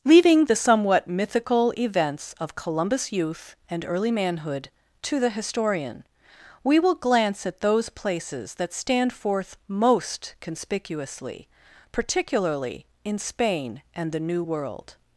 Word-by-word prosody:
Leaving 320 +1 +10
the 225 - +4
somewhat 210 -4 +5
mythical 235 +6 +1
events 175 -11 -1
of 160 -2 -7
Columbus' 175 +11 -2
youth 170 -5 -4
and 170 -1 -5
early 185 +6 -1
manhood 165 - -2 0.3
to 290 -1 -1
the 245 -1 +3
historian, 210 - -3 0.6
we 290 +5 +6
will 365 +1 +4
glance 230 -8 +2
at 185 0 -6
those 215 +2 +2
places 165 - -6
that 180 -1 -5
stand 250 -1 +1
forth 195 -3 -3
most 215 -1 +1
conspicuously, 165 -3 -8 0.4
particularly 180 - -1 0.2
in 210 0 -3
Spain 165 - -2
and 165 -2 -5
the 160 - -3
New 175 +2 -2
World. 160 -5 -6
200 Hz, 125 wpm, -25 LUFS, 165-235 Hz, 0.6 s, Leaving